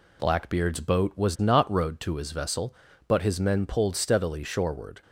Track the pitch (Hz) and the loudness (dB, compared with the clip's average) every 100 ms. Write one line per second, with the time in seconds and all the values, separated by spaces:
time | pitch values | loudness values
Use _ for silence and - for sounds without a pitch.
0 | _ - 82 82 - 87 85 82 76 90 | _ -2 0 0 0 0 0 -2 0 2
1 | 98 - 101 85 104 127 - 95 80 80 | 2 0 -2 2 4 4 4 0 0 -4
2 | - 76 73 78 71 - 117 - - - | -6 -6 -6 -6 -6 -4 -6 -10 -20 -20
3 | _ 107 101 87 95 98 95 117 104 90 | _ 2 2 0 2 2 0 0 0 0
4 | - 110 87 76 73 - 87 67 50 - | 0 2 2 -4 -6 -2 -2 -4 -12 -16
5 | _ | _